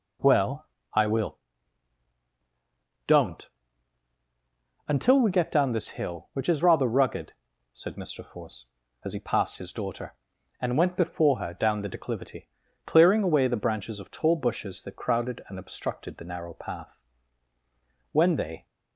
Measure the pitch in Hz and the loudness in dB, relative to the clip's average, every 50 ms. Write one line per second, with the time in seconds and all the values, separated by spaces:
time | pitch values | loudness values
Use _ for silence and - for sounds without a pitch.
0 | _ _ _ _ - 139 127 104 98 107 135 143 - _ _ _ _ _ - 107 | _ _ _ _ 4 4 4 4 2 0 -4 -8 -12 _ _ _ _ _ 0 0
1 | 107 107 110 113 104 82 - _ _ _ _ _ _ _ _ _ _ _ _ _ | 2 2 2 0 0 -2 -6 _ _ _ _ _ _ _ _ _ _ _ _ _
2 | _ _ _ _ _ _ _ _ _ _ _ _ _ _ _ _ _ _ _ _ | _ _ _ _ _ _ _ _ _ _ _ _ _ _ _ _ _ _ _ _
3 | _ - 170 147 127 92 80 - - _ _ _ _ _ _ _ _ _ _ _ | _ 4 4 4 4 2 -6 -12 -18 _ _ _ _ _ _ _ _ _ _ _
4 | _ _ _ _ _ _ _ _ _ _ _ _ _ _ _ _ _ - 147 135 | _ _ _ _ _ _ _ _ _ _ _ _ _ _ _ _ _ -2 -2 2
5 | - - 269 277 247 208 180 185 165 - - 151 143 131 113 110 - - - - | 4 4 4 4 4 2 2 0 -2 2 0 0 0 2 0 -2 -2 -4 -4 -4
6 | 110 90 87 87 - _ _ 139 131 - 165 143 156 180 165 147 139 120 113 135 | -6 -4 -6 -8 -12 _ _ -4 0 0 0 2 4 4 4 4 2 0 2 2
7 | 135 117 - 90 80 - _ _ _ _ _ _ _ _ _ - - 98 87 98 | 2 0 0 -8 -10 -10 _ _ _ _ _ _ _ _ _ -8 -8 -6 -6 -6
8 | 92 - - - 90 - - 90 85 80 - - - _ _ _ _ _ _ _ | -6 -6 -6 -8 -12 -12 -12 -14 -10 -8 -10 -10 -10 _ _ _ _ _ _ _
9 | _ 98 101 98 _ - - 107 95 - - - 95 90 - 117 101 98 - - | _ -6 -6 -6 _ 0 0 0 0 0 -2 -4 -6 -8 -6 -6 -6 -6 -6 -8
10 | 98 - _ _ _ _ _ _ _ _ _ _ - 123 123 139 175 180 185 - | -10 -12 _ _ _ _ _ _ _ _ _ _ -4 0 2 2 2 2 2 0
11 | 165 - - - 160 147 135 98 98 85 87 _ 110 107 107 104 98 98 - - | -2 -2 2 2 2 2 2 2 -4 -8 -4 _ 0 0 0 0 -4 -6 -8 -8
12 | - - 98 90 95 - - 82 _ _ _ _ _ _ _ _ _ - - 160 | -6 -6 -6 -6 -8 -12 -12 -14 _ _ _ _ _ _ _ _ _ 4 6 8
13 | 165 180 202 220 202 180 151 143 131 127 120 107 - 120 107 107 - - 107 101 | 8 8 6 2 2 2 2 2 2 2 0 0 0 -2 -2 -2 -4 -6 -6 -8
14 | 98 - - - - 160 170 156 127 120 - - - 98 95 - - 101 - - | -8 -10 -8 0 2 2 2 2 0 -2 -2 -2 -8 -6 -6 -6 -8 -8 -12 -6
15 | - - 120 117 120 123 120 - - - 98 95 92 - - - - 127 - - | -2 -2 0 0 -2 -4 -8 -8 -10 -10 -10 -10 -8 -8 -8 -4 -4 -4 -6 -4
16 | - 90 80 - 85 85 87 87 87 87 85 _ - - 92 78 73 _ - _ | -10 -12 -10 -10 -10 -8 -8 -8 -8 -10 -10 _ -8 -8 -8 -8 -10 _ -20 _
17 | _ _ _ _ _ _ _ _ _ _ _ _ _ _ _ _ _ _ _ _ | _ _ _ _ _ _ _ _ _ _ _ _ _ _ _ _ _ _ _ _
18 | _ _ - 147 170 185 165 117 87 78 82 80 _ _ _ _ _ _ _ | _ _ 2 2 4 4 2 0 -2 -6 -8 -12 _ _ _ _ _ _ _